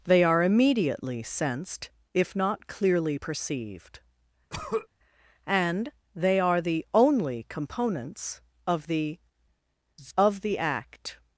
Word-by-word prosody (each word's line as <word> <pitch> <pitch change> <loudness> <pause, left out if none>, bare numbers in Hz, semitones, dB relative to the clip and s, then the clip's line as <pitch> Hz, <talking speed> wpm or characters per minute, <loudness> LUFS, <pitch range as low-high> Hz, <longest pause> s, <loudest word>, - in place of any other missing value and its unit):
They 180 0 +7
are 165 0 +5
immediately 185 - +3
sensed 140 +7 -5 0.2
if 185 0 +1
not 195 +2 -1
clearly 170 -7 +1
perceived; 130 - -7 1.5
and 195 +7 +1 0.2
they 190 +2 +3
are 175 -1 +3
the 165 -2 -2
only 215 - +4
components 180 - -5 0.3
of 170 -3 -1
the 155 0 -2 1.0
of 200 0 +4
the 210 -2 -1
act. - - -4
175 Hz, 100 wpm, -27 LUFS, 155-195 Hz, 1.5 s, They